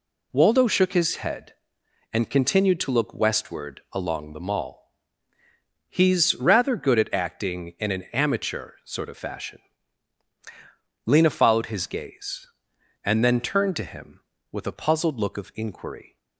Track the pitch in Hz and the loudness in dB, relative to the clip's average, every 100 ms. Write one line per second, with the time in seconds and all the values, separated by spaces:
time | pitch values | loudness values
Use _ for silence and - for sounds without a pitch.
0 | _ _ _ 123 170 240 247 - 185 175 | _ _ _ 4 4 4 2 2 2 2
1 | 170 - 95 - - _ _ _ _ _ | 0 -4 -6 -6 -12 _ _ _ _ _
2 | _ 117 117 147 127 190 196 175 - 123 | _ -2 2 0 2 2 2 0 0 0
3 | 110 104 107 110 - 80 73 71 _ 98 | -2 0 0 0 -4 -8 -8 -12 _ -4
4 | 90 78 76 78 90 101 69 - _ _ | -2 -2 -4 -8 -4 -4 -4 -10 _ _
5 | _ _ _ _ _ _ _ _ _ - | _ _ _ _ _ _ _ _ _ 2
6 | 185 180 156 - 131 220 247 208 139 117 | 2 4 0 2 4 4 2 0 2 2
7 | 107 95 90 _ 98 90 85 _ 107 95 | 2 -2 -4 _ -6 -6 -10 _ -4 -4
8 | - 123 147 127 - 71 64 - - - | -4 0 2 0 -4 -8 -12 -20 -12 -8
9 | 76 71 73 65 - - _ _ _ _ | -8 -8 -10 -10 -14 -16 _ _ _ _
10 | _ _ _ _ - - - _ _ _ | _ _ _ _ -20 -20 -20 _ _ _
11 | - 147 165 - 120 113 110 104 - 87 | 2 4 4 4 4 4 0 -6 -6 -8
12 | 73 - - - - _ _ _ _ _ | -8 -12 -12 -12 -14 _ _ _ _ _
13 | 101 110 123 123 - 202 202 180 92 78 | 0 2 2 2 0 0 0 -2 -6 -10
14 | - - _ _ _ 104 101 - - 160 | -16 -20 _ _ _ -6 -6 -4 0 2
15 | 165 131 101 - 95 - 110 - 78 65 | 0 0 -4 -4 -10 -8 -8 -6 -10 -10
16 | - _ _ | -16 _ _